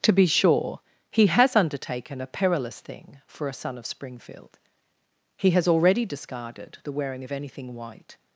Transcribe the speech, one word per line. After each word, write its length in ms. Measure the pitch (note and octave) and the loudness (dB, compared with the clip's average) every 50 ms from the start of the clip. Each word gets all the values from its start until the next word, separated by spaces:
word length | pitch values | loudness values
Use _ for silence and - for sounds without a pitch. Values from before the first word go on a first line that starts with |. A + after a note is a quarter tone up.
| - | 4
To 100 | - F#3 | 4 6
be 120 | F#3 F#3+ | 6 4
sure, 540 | D#3+ - - - F3+ D3 - - - - - _ _ _ _ _ _ | 4 4 4 4 4 4 4 0 -4 -8 -10 _ _ _ _ _ _
he 160 | - A3 G#3+ | 2 4 4
has 280 | F3+ E3 G#3 B3+ C4+ - | 4 6 4 4 4 4
undertaken 640 | A3+ F3 D3+ - C#3 - - C3+ B2+ - - C#3+ B2+ | 2 2 2 -2 -6 -8 -8 -8 -8 -8 -10 -10 -10
a 60 | C3 | -10
perilous 520 | - - - G3 F#3 F3 D3 B2 A#2 - - | -10 -4 -2 0 0 0 0 -2 -6 -8 -12
thing 420 | _ - B2 - - - C#3 C#3 _ | _ -14 -14 -14 -16 -20 -20 -20 _
for 200 | _ - - D3+ | _ -10 -8 -6
a 60 | C#3 C3 | -6 -6
son 240 | - - D3 B2+ | -6 -8 -8 -8
of 80 | B2 A#2 | -8 -12
Springfield. 720 | - - _ C#3 B2+ B2+ B2 - - - - - _ _ _ _ _ _ _ _ _ _ _ _ _ _ _ _ _ _ | -12 -12 _ -12 -12 -12 -14 -16 -16 -16 -18 -18 _ _ _ _ _ _ _ _ _ _ _ _ _ _ _ _ _ _
He 140 | _ - F#3+ | _ 2 4
has 160 | E3 F3+ E3 | 4 4 4
already 380 | F3 E3 E3 E3 F3+ F#3+ A#3 A#3+ | 4 2 4 4 4 4 2 -2
discarded 760 | F#3+ C#3+ - - - C3+ A#2+ A#2+ A#2 A#2 - F#2 - - - _ | -4 -6 -10 -10 -12 -10 -10 -10 -12 -12 -14 -16 -16 -18 -12 _
the 80 | D3 | -8
wearing 320 | C#3 C#3+ C#3+ C3+ C3 C3 A#2+ | -6 -4 -4 -4 -6 -8 -8
of 80 | A2 | -8
anything 440 | C#3+ C#3 C#3+ C3+ _ - C3 B2 A#2+ | -8 -8 -8 -10 _ -12 -12 -10 -10
white. 420 | A#2+ A#2 A#2 A2 - - - - _ _ _ _ | -10 -12 -12 -14 -16 -20 -20 -20 _ _ _ _